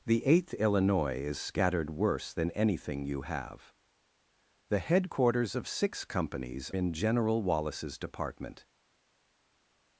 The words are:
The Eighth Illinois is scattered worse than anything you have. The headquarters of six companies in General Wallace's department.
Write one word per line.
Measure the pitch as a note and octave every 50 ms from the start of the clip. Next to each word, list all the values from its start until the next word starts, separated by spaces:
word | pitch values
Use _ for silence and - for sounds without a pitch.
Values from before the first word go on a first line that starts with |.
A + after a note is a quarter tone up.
| _
The | A#2 A#2 A2+ -
Eighth | C3+ D#3 F#3 F3+ - -
Illinois | - G#2+ G#2+ G2+ G2 F#2+ G2 G2 F2+ D2 C#2 B1+ C2
is | C#2 D2 D2 -
scattered | - - _ A2 G2 F2+ E2+ E2+ D#2 D2+
worse | D#2 D2+ G2+ G#2 D#2 C2+ - - -
than | F2 E2 F2
anything | - G2+ A2 G#2+ F#2 - - - C#2+ C#2 C#2
you | C#2 C#2+ C#2
have. | C#2 D#2 F2 C#2 A#1+ A1+ G1+ G#1+ - - _ _ _ _ _ _ _ _ _ _ _ _ _ _ _ _ _ _ _ _
The | G#2+ F#2+
headquarters | E2+ - E3 F#3+ F3+ E3+ - - B2+ A#2+ A2+ B2 A#2+ G2+ -
of | B2+ -
six | - - - G3+ G3 - - -
companies | _ - F#2+ E2 D2+ - C2+ B1+ B1 B1+ C2+ C2+ - -
in | F#2+ F#2 F2
General | D#2+ D#2 G2 A2 A#2 A#2+ A2+ A2 A2 A#2
Wallace's | G2+ F#2 E2 D#2 D#2 D2+ D2 - - D2 C#2 -
department. | - D2 - - D#2+ C2+ - - C2+ A1 G1+ - - _ _ _ _ _ _ _ _ _ _ _ _ _ _ _ _ _ _ _ _ _ _ _ _ _ _